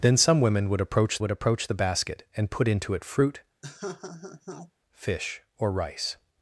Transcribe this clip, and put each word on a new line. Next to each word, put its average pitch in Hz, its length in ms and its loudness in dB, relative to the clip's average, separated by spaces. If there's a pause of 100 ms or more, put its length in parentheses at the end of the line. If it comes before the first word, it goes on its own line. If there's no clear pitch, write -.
Then 123 160 6
some 160 240 6
women 104 280 4
would 98 120 0
approach 107 380 2
would 104 120 -2
approach 113 360 -2
the 107 80 -4
basket 92 500 -2 (120)
and 104 140 -2
put 120 180 0
into 104 260 0
it 90 100 -6
fruit, - 380 0 (1500)
fish, - 480 -6 (180)
or 104 120 0
rice. 85 460 -6 (240)